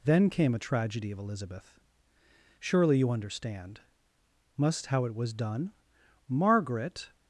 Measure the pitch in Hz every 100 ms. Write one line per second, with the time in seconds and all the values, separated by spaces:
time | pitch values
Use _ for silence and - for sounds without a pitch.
0 | 143 165 196 - 143 117 - 123 113 110
1 | 104 98 101 101 95 92 - _ _ _
2 | _ _ _ _ _ _ - 185 170 135
3 | 127 120 104 - 120 101 90 110 _ _
4 | _ _ _ _ _ - 147 160 - 135
5 | 123 110 120 110 110 110 185 _ _ _
6 | _ _ - 131 196 226 147 117 139 -
7 | - _